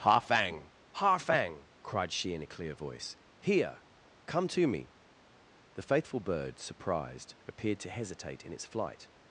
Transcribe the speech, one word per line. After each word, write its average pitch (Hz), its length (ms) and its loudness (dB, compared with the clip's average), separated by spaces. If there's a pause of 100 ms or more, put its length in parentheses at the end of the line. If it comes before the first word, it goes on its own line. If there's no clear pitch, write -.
"Harfang! 104 680 4 (240)
Harfang!" 143 720 2 (160)
cried 90 280 0
she - 220 -2
in 80 80 -4
a 73 60 -8
clear 80 260 -8
voice; 65 420 -10 (240)
"here! 147 440 0 (420)
come 175 220 0
to 175 180 4
me!" 78 300 0 (800)
The 98 80 -10
faithful 139 360 2
bird, 78 380 -2
surprised, 67 760 -6 (120)
appeared 104 340 -2
to - 100 -10
hesitate 92 520 -8
in 85 80 -12
its - 140 -10
flight. 92 440 -6 (220)